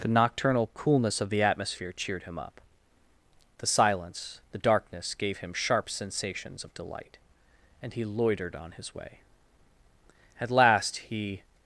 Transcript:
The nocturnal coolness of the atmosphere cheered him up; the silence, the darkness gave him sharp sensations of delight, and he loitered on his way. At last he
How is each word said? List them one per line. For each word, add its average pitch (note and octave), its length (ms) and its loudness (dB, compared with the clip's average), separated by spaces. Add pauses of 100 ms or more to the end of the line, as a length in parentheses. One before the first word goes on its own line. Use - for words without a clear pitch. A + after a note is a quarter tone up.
The - 60 -2
nocturnal A#2 640 2
coolness B2+ 480 2
of G2+ 80 -2
the G#2 140 2
atmosphere G2 500 -2
cheered F#2 300 -6
him E2+ 160 -10
up; A1 200 -14 (1000)
the A#2 80 -4
silence, G2 720 0 (120)
the A#2 60 -12
darkness G#2 560 0
gave G2+ 240 -4
him F2+ 160 -12
sharp - 380 0
sensations - 720 -8
of - 100 -16
delight, - 460 -14 (640)
and B2 100 -10
he A#2 100 -4
loitered G#2 520 0
on E2 160 -12
his - 240 -14
way. - 240 -14 (1200)
At B2 100 -4
last A#2+ 480 6 (120)
he G#2 340 -6 (220)